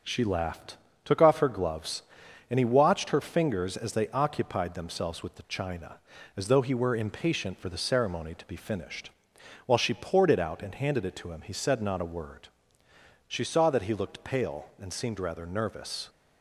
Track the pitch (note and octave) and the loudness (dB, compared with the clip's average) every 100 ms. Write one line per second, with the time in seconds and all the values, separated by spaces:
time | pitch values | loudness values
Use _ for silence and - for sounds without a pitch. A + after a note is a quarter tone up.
0 | - - A2 F2 E2 - - - _ _ | -4 0 2 2 0 -4 -14 -20 _ _
1 | - D3 D#3+ D3+ C#3+ G2 F2 D#2+ - - | -2 8 8 8 0 2 -2 -2 -8 -10
2 | _ - - - _ B2 A#2 B2+ D#3 G3+ | _ -20 -20 -20 _ 2 6 8 6 4
3 | - D3+ - E3+ D#3+ F#2+ F#2 F2+ A2 A2+ | 2 -2 2 0 2 0 -2 -4 -4 -2
4 | A2 C3 D3 - - G2+ F2 F2 E2+ - | 0 0 0 0 -2 -2 -2 -4 -8 -4
5 | F2 E2+ F#2+ - - - F#2+ F2 D#2 - | -6 -4 -10 -12 -10 -6 -6 -8 -12 -18
6 | _ - - - F#2+ C3+ B2 B2 B2 A2+ | _ -20 -14 -10 4 4 4 0 0 0
7 | G#2+ - E3+ - G2 F#2 F#2 E2+ - B2+ | -2 -2 -2 -2 -6 -8 -8 -6 0 0
8 | A2 F2 D#2+ E2 - E2+ - G2+ C2+ - | 0 -4 -8 -12 -12 -12 -6 -6 -6 -14
9 | - _ _ _ - - - A#2+ - A#2+ | -14 _ _ _ -20 -16 2 2 4 -4
10 | - F#3+ F#3 G#2+ E2 E2+ G2+ - C#3 C3+ | 2 4 6 4 2 -6 -10 -4 -2 -2
11 | F#2 - F2 E2 - G2+ - B2+ G2+ F#2 | -4 -8 -12 -12 -10 -4 -2 0 0 -2
12 | E2+ E2+ D2 - - _ _ _ _ - | -4 -6 -10 -16 -20 _ _ _ _ -20
13 | - _ _ - A#2+ E3 E3 B2+ F#2+ G2+ | -20 _ _ -6 0 4 4 4 0 -2
14 | G2 - - C3+ F#2+ D2 - - G2 - | -2 -6 -4 -2 -2 -4 -12 -16 -12 -6
15 | B2 G2 F2 D#2+ E2+ G2 G#2+ - - - | -6 -4 -4 -6 -6 -4 -4 -6 -10 -10
16 | - _ _ _ | -12 _ _ _